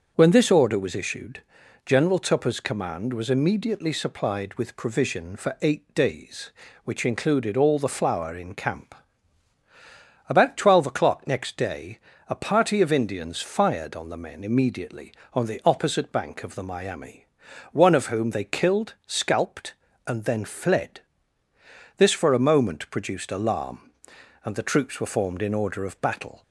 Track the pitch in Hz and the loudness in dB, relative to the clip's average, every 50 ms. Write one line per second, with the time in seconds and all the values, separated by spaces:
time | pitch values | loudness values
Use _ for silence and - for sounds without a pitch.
0 | _ _ _ - 165 170 175 247 233 - 196 165 127 107 104 101 95 92 87 101 | _ _ _ 6 6 8 8 6 6 6 6 6 6 4 2 -2 -2 -4 -6 -6
1 | 90 - - - - 101 131 - _ _ _ - - - _ _ _ - 135 131 | -6 -6 -8 -10 -12 -14 -16 -18 _ _ _ -20 -20 -20 _ _ _ 2 4 4
2 | 151 180 190 170 - - 165 - - 131 113 - - - 120 104 92 87 80 85 | 4 4 2 0 2 0 0 2 2 -2 -4 -2 -6 -6 -4 -4 -4 -6 -6 -6
3 | 101 127 123 110 113 110 127 131 143 175 214 208 - 226 214 - 160 160 147 - | -6 -6 -4 -4 -2 0 2 2 2 2 0 0 -2 -4 -4 -2 -4 -6 -4 -4
4 | - 147 _ - 147 117 101 101 98 98 - - 117 - - - - 123 113 151 | -6 -6 _ -2 -2 -2 -2 -2 -6 -8 -6 -8 -8 -8 -8 -8 -8 -2 0 0
5 | 131 - - 92 82 85 98 - - 135 - _ - 156 151 - _ _ _ - | 0 0 -2 -8 -10 -10 -12 -6 -6 -6 -4 _ 0 0 0 -2 _ _ _ 0
6 | 139 104 78 73 - _ - - - - _ - - - - _ _ - 113 - | 0 0 0 -6 -18 _ -16 -16 -16 -18 _ -20 -20 -20 -20 _ _ -8 -8 -4
7 | - 131 113 - - 156 151 139 117 107 101 131 143 151 151 143 139 131 - - | -4 -4 -4 -2 0 0 0 2 0 0 2 2 4 4 2 0 -2 -4 -2 -2
8 | 175 143 117 87 82 80 85 90 87 90 95 - - 131 92 80 - _ - - | -2 0 0 -2 -4 -8 -10 -12 -12 -14 -14 -6 -6 -6 -6 -6 -14 _ -20 -20
9 | _ _ _ _ _ _ _ _ _ _ _ _ _ _ _ - - - - - | _ _ _ _ _ _ _ _ _ _ _ _ _ _ _ -20 -20 -20 -20 -20
10 | - _ _ _ _ - 139 175 240 277 - - - 202 190 180 143 135 - - | -20 _ _ _ _ 2 6 6 6 4 2 2 6 6 6 6 4 2 -2 2
11 | 170 143 - - - - 135 120 - - - - 131 101 78 73 78 90 113 _ | 2 2 2 0 -2 -4 -4 -4 -4 -10 -4 -4 -4 -4 -4 -8 -10 -14 -16 _
12 | _ - _ _ _ - 131 - - - 196 220 220 - 208 208 185 139 156 139 | _ -20 _ _ _ -8 -8 -8 -2 0 2 2 2 2 2 2 2 4 4 0
13 | 117 98 98 90 80 85 85 - - - - - 202 190 123 82 78 76 - 82 | 0 -2 -4 -8 -8 -8 -8 -10 -10 -4 0 2 2 2 0 -2 -8 -10 -10 -12
14 | 82 82 85 82 85 80 73 78 92 107 117 131 131 123 98 92 85 - - 71 | -10 -10 -10 -12 -12 -14 -12 -10 -4 0 2 4 2 2 0 -4 -10 -10 -12 -16
15 | 71 - _ _ - _ - 131 117 110 107 - - 175 - - - 151 - 160 | -16 -18 _ _ -20 _ -2 -2 -2 -2 -6 2 2 2 2 2 -2 -2 -2 -4
16 | 139 _ - 120 85 73 - - - 95 - - 92 95 90 90 92 98 90 76 | -6 _ -4 -4 -4 -4 -12 -14 -14 -12 -10 -10 -10 -8 -10 -8 -8 -10 -10 -10
17 | 65 - - - _ _ _ _ _ - - - - - _ 131 170 185 165 135 | -14 -18 -20 -20 _ _ _ _ _ -20 -20 -20 -20 -8 _ 6 6 6 6 4
18 | - - 120 110 117 117 110 110 101 _ - - - 180 190 208 226 - - _ | 2 0 -2 -2 -2 -2 -2 -4 -6 _ -2 0 2 2 2 0 -2 -6 -14 _
19 | _ - - - - - 131 113 175 - _ - - - - _ _ _ _ _ | _ -8 -6 -6 0 0 2 2 0 -2 _ -18 -18 -18 -20 _ _ _ _ _
20 | _ - 127 113 107 - 120 110 101 - - - - 175 185 - - - _ - | _ -6 -6 -2 -2 -2 -2 -2 -4 -6 -10 -4 0 0 0 0 0 -6 _ -20
21 | _ _ _ _ _ _ _ _ _ _ _ _ _ - - - - _ _ _ | _ _ _ _ _ _ _ _ _ _ _ _ _ -20 -20 -20 -20 _ _ _
22 | 196 190 - - - 156 131 120 127 147 156 147 123 98 78 73 - _ - 117 | 2 2 4 2 2 2 4 4 4 4 4 4 4 2 -4 -8 -14 _ -10 -8
23 | 95 - 98 90 - - 101 95 107 113 101 80 67 64 64 - _ _ _ _ | -8 -6 -10 -10 -8 -8 -6 -2 -2 -2 -2 -2 -6 -8 -12 -16 _ _ _ _
24 | - - - - - _ _ _ _ 113 101 - 113 - - 156 127 - - - | -20 -20 -20 -20 -20 _ _ _ _ -6 -6 -6 -6 0 0 0 0 0 -6 -8
25 | 113 - - 117 98 92 90 92 104 104 104 107 104 95 - 98 98 95 - _ | -8 -4 -2 -2 -2 -2 -4 -4 -4 -2 -2 -2 -2 -4 -4 -6 -8 -8 -6 _
26 | - 127 110 - - - - _ _ _ | -4 -4 -4 -4 -12 -16 -18 _ _ _